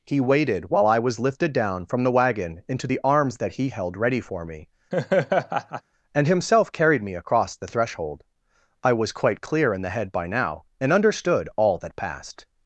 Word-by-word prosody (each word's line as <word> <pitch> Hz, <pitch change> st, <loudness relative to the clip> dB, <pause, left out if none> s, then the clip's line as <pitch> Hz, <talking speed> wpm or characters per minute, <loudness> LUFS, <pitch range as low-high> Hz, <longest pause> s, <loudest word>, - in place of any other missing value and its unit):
He 140 Hz, -, -1 dB
waited 135 Hz, +3 st, +2 dB
while 100 Hz, +1 st, +5 dB
I 110 Hz, +1 st, +5 dB
was 120 Hz, 0 st, -1 dB
lifted 135 Hz, +6 st, -1 dB
down 95 Hz, -7 st, -1 dB
from 125 Hz, +7 st, -2 dB
the 130 Hz, -, +3 dB
wagon 110 Hz, -9 st, +1 dB
into 130 Hz, +1 st, -5 dB
the 130 Hz, -1 st, -2 dB
arms 135 Hz, -3 st, +3 dB
that -, -, -5 dB
he 135 Hz, +1 st, -1 dB
held 95 Hz, -7 st, -7 dB
ready 120 Hz, +1 st, +1 dB
for 85 Hz, -4 st, -9 dB
me, 80 Hz, -1 st, -15 dB, 1.4 s
and 145 Hz, 0 st, +3 dB
himself 185 Hz, +5 st, +4 dB
carried 155 Hz, -, +3 dB
me 95 Hz, -2 st, -7 dB
across 85 Hz, -1 st, 0 dB
the -, -, -11 dB
threshold. 115 Hz, -10 st, -4 dB, 0.6 s
I 125 Hz, -1 st, +4 dB
was 110 Hz, -3 st, -1 dB
quite -, -, 0 dB
clear 155 Hz, 0 st, +1 dB
in 95 Hz, -, -6 dB
the 90 Hz, -1 st, -5 dB
head 100 Hz, -2 st, -5 dB
by 85 Hz, -1 st, -3 dB
now -, -, -2 dB, 0.2 s
and 135 Hz, +6 st, +2 dB
understood 205 Hz, -3 st, +2 dB
all 110 Hz, 0 st, +3 dB
that -, -, -12 dB
passed. -, -, -9 dB
125 Hz, 190 wpm, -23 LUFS, 100-140 Hz, 1.4 s, while